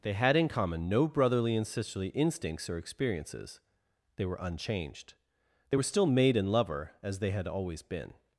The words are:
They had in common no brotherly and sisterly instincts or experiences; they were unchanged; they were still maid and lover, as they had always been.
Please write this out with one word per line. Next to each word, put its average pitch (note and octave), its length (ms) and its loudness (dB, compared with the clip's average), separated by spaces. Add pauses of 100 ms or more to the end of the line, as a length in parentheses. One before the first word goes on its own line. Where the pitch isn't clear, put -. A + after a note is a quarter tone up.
They G#2+ 120 -2
had B2+ 220 4
in E3 120 4
common E2+ 420 -2
no A#2+ 180 4
brotherly B2 480 2
and A2 100 0
sisterly G2 440 -4
instincts B2 600 -2
or F2 80 -4
experiences; E2 800 -6 (560)
they G2+ 100 -2
were F2+ 140 -4
unchanged; F2 760 -6 (560)
they C#3 80 2
were C3+ 100 2
still G3 260 2
maid C3 300 6
and G2 140 2
lover, E2 500 0
as G2 180 -6
they G2 120 0
had G2 160 -4
always E2+ 360 -4
been. C#2 320 -8 (240)